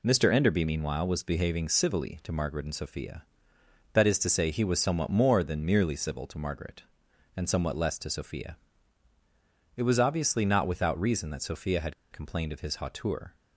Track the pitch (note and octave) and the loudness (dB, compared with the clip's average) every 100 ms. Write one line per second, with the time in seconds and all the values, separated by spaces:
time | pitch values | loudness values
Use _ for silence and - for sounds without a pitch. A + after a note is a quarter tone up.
0 | A2+ B2 G2+ A#2+ C3 E2+ D#2+ D#2 D2+ D2 | 2 4 6 6 4 4 0 0 -2 -2
1 | F2+ F2 - E2+ F2 E2+ D#2+ - F3+ F2+ | 0 -2 -2 0 0 0 -2 0 0 0
2 | A1+ - - D#2+ D2+ D2 C#2+ - D2+ - | -4 -10 -6 -4 -2 -4 -8 -8 -8 -8
3 | - - - _ _ _ _ _ _ A2 | -10 -12 -18 _ _ _ _ _ _ 4
4 | G#2+ G2 F#2 - D#2+ D#2 G2+ F2 - E2+ | 4 4 0 2 0 0 0 0 0 0
5 | D#2 G2+ C3 A2 D2+ D2+ D#2 G#2 F2 C#2 | 0 2 4 4 2 -2 2 2 2 0
6 | - B1+ C2 D#2 D2 C#2 - - _ _ | -6 -6 -10 -6 -6 -8 -12 -18 _ _
7 | _ _ _ - F2 F#2 E2+ C#2+ D#2+ - | _ _ _ -6 -2 0 0 0 0 -2
8 | D#2 - - D2 - D#2 _ _ _ _ | -8 -8 -8 -10 -10 -14 _ _ _ _
9 | _ _ _ _ _ _ _ - B2 A#2+ | _ _ _ _ _ _ _ -2 2 4
10 | B2 D#3+ D3 A#2 G2+ G2+ E2+ F2 F2 D#2 | 4 2 -2 0 2 2 2 0 0 0
11 | G#2+ A2+ D#2+ D2 - D#2+ G2 F2 D#2 - | 0 0 -4 -8 -6 -6 -2 -2 -2 -8
12 | _ - D2 F2 D#2+ D2+ D#2 - C#2 - | _ -14 -6 -4 -4 -6 -8 -6 -8 -6
13 | A2 D2+ F2+ _ _ | -4 -4 -8 _ _